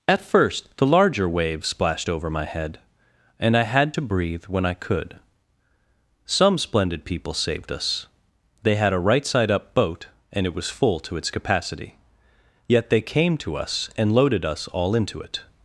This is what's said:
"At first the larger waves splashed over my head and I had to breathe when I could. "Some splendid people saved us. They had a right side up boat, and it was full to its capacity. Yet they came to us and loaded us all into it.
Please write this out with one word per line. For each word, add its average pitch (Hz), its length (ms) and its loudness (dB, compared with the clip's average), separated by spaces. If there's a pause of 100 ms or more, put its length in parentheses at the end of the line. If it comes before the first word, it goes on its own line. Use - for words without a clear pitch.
"At 190 140 2
first - 560 2
the 135 100 4
larger 151 420 4
waves 80 380 -2
splashed - 440 -2
over 82 220 -2
my 78 140 -2
head 80 340 -6 (640)
and 113 160 2
I 117 60 4
had 139 320 0
to 165 60 -4
breathe 90 460 -2
when 92 180 -2
I 90 100 0
could. - 440 -4 (1040)
"Some 190 340 4
splendid 90 460 0
people 80 300 -6
saved - 360 -4
us. - 360 -6 (560)
They 107 140 2
had 104 160 2
a 92 60 0
right 107 280 2
side 113 240 0
up - 240 -2
boat, - 340 0 (240)
and 95 140 -2
it 87 80 -2
was 87 160 -6
full 98 300 0
to - 160 -8
its 78 140 -6
capacity. - 680 -4 (720)
Yet 117 220 2
they 113 100 4
came 160 380 0
to 78 180 -6
us - 400 -6
and 107 180 2
loaded 120 300 2
us 76 240 -6
all 90 260 -2
into 113 260 -2
it. - 220 -12 (220)